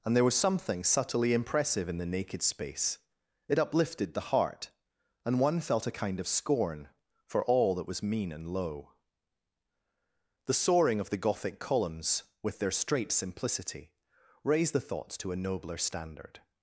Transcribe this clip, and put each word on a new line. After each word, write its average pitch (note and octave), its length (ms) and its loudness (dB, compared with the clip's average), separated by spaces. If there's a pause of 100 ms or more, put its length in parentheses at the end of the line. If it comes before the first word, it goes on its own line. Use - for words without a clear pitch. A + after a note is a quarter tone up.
And A2+ 120 0
there B2 100 8
was B2 100 4
something E3+ 480 0
subtly A#2+ 500 2
impressive A#2 540 0
in E2+ 120 -4
the F2 80 -2
naked F#2 340 -4
space; - 560 -4 (500)
it D3 120 2
uplifted D3 560 0
the - 180 -2
heart, - 380 0 (520)
and B2+ 160 0
one D#3 220 2
felt A#2+ 240 0
a - 140 -4
kind F#2+ 200 -2
of F#2 80 -4
scorn E2+ 640 0 (380)
for - 180 0
all A#2+ 300 4
that F2 100 -4
was F2+ 160 -6
mean G#2 300 -2
and D#2+ 180 -8
low. E2 440 -6 (1500)
The C3 100 2
soaring D#3+ 440 4
of G2+ 120 -2
the G2 100 -2
Gothic G2+ 380 0
columns, E2+ 640 0 (180)
with G#2+ 160 -2
their G2 140 0
straight B2 400 -2
simplicity, - 840 -4 (500)
raised D#3 300 2
the - 160 0
thoughts - 300 -6
to F#2 160 -6
a F2+ 40 -2
nobler F#2 400 -4
standard. - 640 -8 (240)